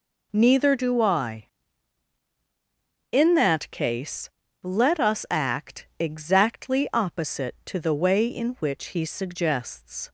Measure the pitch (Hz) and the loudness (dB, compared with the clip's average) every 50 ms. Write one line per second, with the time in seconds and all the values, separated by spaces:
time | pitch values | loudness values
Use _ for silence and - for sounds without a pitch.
0 | _ _ _ _ _ _ - 208 226 247 262 262 294 285 277 240 254 247 247 240 | _ _ _ _ _ _ 2 4 6 6 6 4 4 2 2 2 0 0 0 2
1 | 226 208 175 151 127 113 110 110 - _ _ _ _ _ _ _ _ _ _ _ | 2 2 2 0 -2 -4 -6 -10 -14 _ _ _ _ _ _ _ _ _ _ _
2 | _ _ _ _ _ _ _ _ _ _ _ _ _ _ _ _ _ _ _ _ | _ _ _ _ _ _ _ _ _ _ _ _ _ _ _ _ _ _ _ _
3 | _ _ - 262 311 339 349 330 233 185 165 151 - - - - 160 120 120 120 | _ _ 2 4 4 6 6 4 4 4 2 2 -2 -10 -6 -2 -2 -2 -2 -2
4 | 143 - - - - - _ _ _ _ _ _ - 180 185 202 240 285 247 - | -6 -8 -10 -12 -14 -16 _ _ _ _ _ _ -8 -4 0 2 2 2 2 2
5 | 240 214 214 - - - 180 160 139 127 120 143 - - - - - _ _ _ | 0 0 0 -2 -4 -4 -2 -2 0 -2 -2 -4 -6 -12 -20 -20 -20 _ _ _
6 | 170 151 156 160 151 151 185 190 208 226 - _ - - 262 269 277 - - 233 | -6 -6 -6 -10 -2 2 4 4 4 2 0 _ -6 -2 -2 -2 0 0 0 -2
7 | 202 170 _ - 160 - - - 135 120 - _ _ - - 175 147 160 151 147 | -2 -2 _ -6 -6 -6 -4 -6 -6 -6 -6 _ _ -8 -8 -2 0 0 0 2
8 | 170 180 190 208 226 240 - - 233 240 247 - - 143 139 _ - - - 175 | 2 2 2 2 0 -2 -2 -4 -4 -6 -4 -2 -4 -4 -4 _ -10 -6 -4 -4
9 | 160 - - - 190 180 175 - 175 160 143 127 120 - - - _ _ - - | -4 -4 -6 -8 -8 -8 -4 -2 0 0 0 -2 -4 -8 -16 -18 _ _ -14 -14
10 | - - | -12 -12